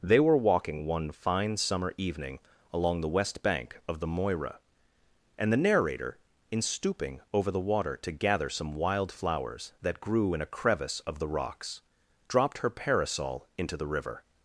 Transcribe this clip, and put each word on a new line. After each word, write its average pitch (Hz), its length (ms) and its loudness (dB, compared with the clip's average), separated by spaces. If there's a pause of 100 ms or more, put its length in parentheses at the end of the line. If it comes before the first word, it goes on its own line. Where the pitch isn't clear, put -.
They 101 160 8
were 156 180 6
walking 85 500 2
one 80 240 0
fine 98 460 0
summer 90 380 -2
evening 76 440 -6 (340)
along 85 280 2
the 78 120 -2
west 98 300 0
bank 78 440 -2
of 80 120 -6
the 82 80 -4
Moira, 85 520 -2 (760)
and 107 160 2
the 131 120 4
narrator, 78 560 0 (320)
in 113 100 0
stooping 71 580 -4 (140)
over 101 160 2
the 92 100 0
water 92 360 0
to - 160 -8
gather 80 380 2
some 76 260 -4
wild 92 360 0
flowers 73 680 -4
that 90 180 -2
grew 104 340 2
in 78 80 -2
a - 100 -6
crevice 78 480 0
of 76 180 -6
the 78 100 -2
rocks, - 540 -4 (460)
dropped 131 300 2
her 123 120 0
parasol 73 760 -2 (100)
into 82 200 -4
the 76 100 -4
river. 71 360 -4 (200)